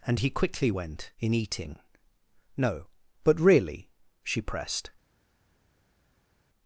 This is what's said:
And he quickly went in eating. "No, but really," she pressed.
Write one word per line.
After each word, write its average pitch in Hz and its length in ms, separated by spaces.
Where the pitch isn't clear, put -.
And 120 140
he 139 100
quickly - 420
went 87 480
in 113 160
eating. 107 440
"No, 90 320
but 156 180
really," 127 480
she - 180
pressed. - 500